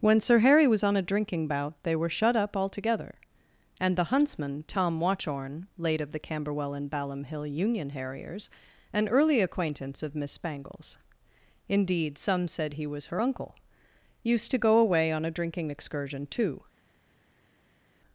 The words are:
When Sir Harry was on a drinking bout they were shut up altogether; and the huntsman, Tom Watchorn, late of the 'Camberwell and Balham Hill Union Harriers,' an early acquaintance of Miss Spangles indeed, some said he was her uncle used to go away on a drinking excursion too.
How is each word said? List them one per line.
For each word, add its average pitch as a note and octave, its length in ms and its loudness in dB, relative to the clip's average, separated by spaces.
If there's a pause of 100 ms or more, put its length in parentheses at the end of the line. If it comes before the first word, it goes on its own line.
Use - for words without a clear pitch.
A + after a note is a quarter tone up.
When G#3+ 180 6
Sir A#3+ 200 6
Harry C#4+ 280 8
was A3 160 4
on G3+ 140 2
a F#3+ 60 0
drinking F#3+ 420 -2
bout C#3+ 380 -4
they E3 120 0
were D#3+ 140 0
shut A#3 260 2
up G#3 220 0
altogether; G3 640 -2 (600)
and F#3 160 2
the F3 100 2
huntsman, D#3 640 0
Tom E3+ 320 0
Watchorn, D#3+ 680 -4 (100)
late D#3+ 240 0
of D3+ 100 -6
the D3+ 60 -8
'Camberwell D3 560 -4
and C#3+ 160 -6
Balham C#3 340 -6
Hill D3+ 220 -6
Union D#3 460 -2
Harriers,' C3+ 580 -8 (420)
an G#3+ 180 0
early C#4+ 320 4
acquaintance D3 600 -2
of D3 140 -6
Miss C#3+ 160 -4
Spangles - 680 -8 (720)
indeed, F3 480 0
some F3+ 300 0
said D#3 260 -2
he D3 140 -4
was D3 180 -4
her F3+ 160 -4
uncle B3 380 -4 (680)
used A#3 280 2
to B3 80 0
go A3 200 6
away E3 320 4
on D#3 140 0
a E3 60 0
drinking E3 380 -4
excursion C#3+ 580 -6
too. - 360 -2 (1500)